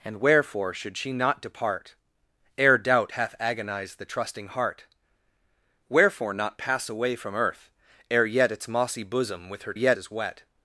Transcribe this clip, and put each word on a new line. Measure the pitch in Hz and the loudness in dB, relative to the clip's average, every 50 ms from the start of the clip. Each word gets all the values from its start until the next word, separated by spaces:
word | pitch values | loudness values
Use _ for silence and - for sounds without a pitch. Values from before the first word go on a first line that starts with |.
| _ | _
and | 110 107 98 | -12 -8 0
wherefore | 117 143 156 151 139 - - 104 98 92 90 | 2 4 4 4 4 0 -6 -4 -4 -4 -6
should | - - 104 92 | -8 -12 -10 -10
she | - - 135 131 | -8 -8 -6 -4
not | 123 127 131 139 - | 0 0 0 -2 -2
depart | - 110 - - 117 110 95 90 _ - _ _ _ _ _ _ _ _ _ _ _ _ _ | -8 -16 -8 -4 -4 -2 -4 -4 _ -16 _ _ _ _ _ _ _ _ _ _ _ _ _
Ere | - 139 139 131 | 4 6 6 6
doubt | 120 101 127 127 120 104 - - | 6 6 4 4 4 2 0 -4
hath | 127 117 110 - - | -4 -4 -4 -4 -4
agonized | 117 117 120 113 104 104 101 101 98 92 - | -4 -4 -2 -4 -6 -6 -6 -6 -6 -10 -12
the | _ 101 | _ -14
trusting | - - 127 113 - - 110 101 95 | -8 -6 -6 -6 -6 -8 -12 -12 -8
heart? | - 127 123 101 - - - _ _ _ _ _ _ _ _ _ _ _ _ _ _ _ _ _ _ _ _ _ | -4 -2 -2 -2 -4 -8 -20 _ _ _ _ _ _ _ _ _ _ _ _ _ _ _ _ _ _ _ _ _
Wherefore | 123 156 190 202 - - 120 104 98 | 4 6 6 6 4 -2 -6 -4 -2
not | 101 104 104 - - | -2 -2 -4 -4 -6
pass | - 135 131 131 - - | -4 -2 -2 -2 -4 -8
away | 110 107 120 127 123 | -4 -2 -2 -2 -2
from | - - 104 98 | -4 -6 -6 -2
earth, | 110 117 92 - - - _ _ _ _ _ _ _ _ _ | 0 -2 -2 -2 -6 -20 _ _ _ _ _ _ _ _ _
ere | 120 120 117 | 4 4 4
yet | 110 110 127 127 113 | 4 4 4 4 4
Its | 110 - - | 2 -6 -8
mossy | - 113 120 123 120 - 120 107 | -4 0 0 0 0 -4 -10 -8
bosom | 95 113 127 127 107 98 87 87 92 | -4 -2 -2 -2 -2 -6 -10 -10 -12
with | 101 - - | -12 -10 -10
her | 110 | -10
yet | 101 107 120 131 120 | -4 2 4 2 2
is | 98 92 - | 2 -2 -10
wet | 107 110 107 95 - - _ _ _ _ | -8 -6 -8 -8 -10 -14 _ _ _ _